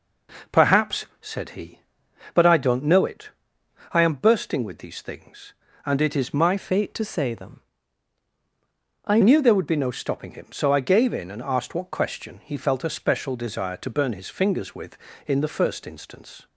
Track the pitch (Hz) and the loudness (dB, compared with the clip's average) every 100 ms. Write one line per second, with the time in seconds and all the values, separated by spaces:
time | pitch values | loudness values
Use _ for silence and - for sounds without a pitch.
0 | _ _ _ - - - 147 196 220 - | _ _ _ -20 0 4 6 4 2 -10
1 | - _ - - 90 - 85 - _ _ | -12 _ -12 -8 -8 -10 -14 -16 _ _
2 | _ _ - - 170 165 127 123 147 185 | _ _ -2 2 4 4 2 0 4 2
3 | 143 - - _ _ _ _ _ - 170 | 2 -6 -20 _ _ _ _ _ -2 2
4 | 165 139 220 233 - 147 107 85 87 - | 2 4 2 2 0 -4 -4 -8 -14 -12
5 | - 78 - - - _ _ _ - 139 | -12 -14 -16 -20 -20 _ _ _ -4 0
6 | 151 143 123 143 170 190 - 190 208 - | 0 0 -2 2 2 0 -2 -2 -2 -6
7 | 208 - 135 113 98 107 _ _ _ _ | -6 -2 -4 -4 -12 -18 _ _ _ _
8 | _ _ _ _ _ _ _ _ _ _ | _ _ _ _ _ _ _ _ _ _
9 | - 214 214 302 247 202 160 156 127 - | 0 4 6 6 6 2 2 -2 -2 -4
10 | - - 92 82 - - 143 143 127 196 | -6 -6 -8 -14 -16 -2 2 2 4 4
11 | 254 123 87 104 147 127 - 170 180 - | 4 -2 -6 -8 -2 -2 -2 -8 -8 -4
12 | - - - 92 - 143 - 131 - - | -4 -4 -14 -16 -10 -4 -2 -2 -4 -4
13 | - 151 - 123 117 107 95 92 123 131 | -2 -2 -4 -6 -6 -4 -6 -6 -4 -2
14 | 135 95 98 - 196 147 95 90 87 - | -2 -4 -10 -2 0 0 -6 -10 -12 -14
15 | - - - 139 147 - 165 - - 78 | -20 -16 -2 -2 -2 -2 -2 -2 -12 -14
16 | - - - - _ | -16 -18 -18 -20 _